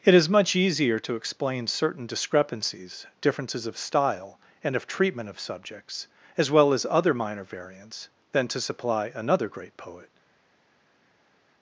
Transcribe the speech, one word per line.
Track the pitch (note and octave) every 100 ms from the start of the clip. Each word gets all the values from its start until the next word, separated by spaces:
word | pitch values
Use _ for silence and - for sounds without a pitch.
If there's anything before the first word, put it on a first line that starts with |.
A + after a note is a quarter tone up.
It | -
is | F3+ D#3
much | G#3 F#3+
easier | F#3 F#3+ D3 C3+ A2+
to | -
explain | A#2 - - C#3 B2+ A#2
certain | - D#3 F3+ A#2
discrepancies, | B2 - D3 D3 A#2 - G2 F#2 - - _
differences | D3 - C3 B2+ A2+
of | -
style, | - D3+ C#3 F#2+ F#2+ - _ _
and | D3
of | B2+ -
treatment | - F#3+ B2 G#2+
of | F#2
subjects, | - F#2 - G#2 - - - _ - -
as | C#3
well | D3+ C#3+
as | C3 -
other | E3 E3+
minor | B2 G#2+ G#2
variants, | F#2 F2+ F2+ F#2+ G#2+ - - _ _
than | C#3+ B2
to | C3
supply | - C3 A#2+ A2 G#2+
another | A#2 A2+ F#3 G#2+
great | - F2 -
poet. | F#2 F2 - _ _ _ _ _ _ _ _ _ _ _ _ _ _ _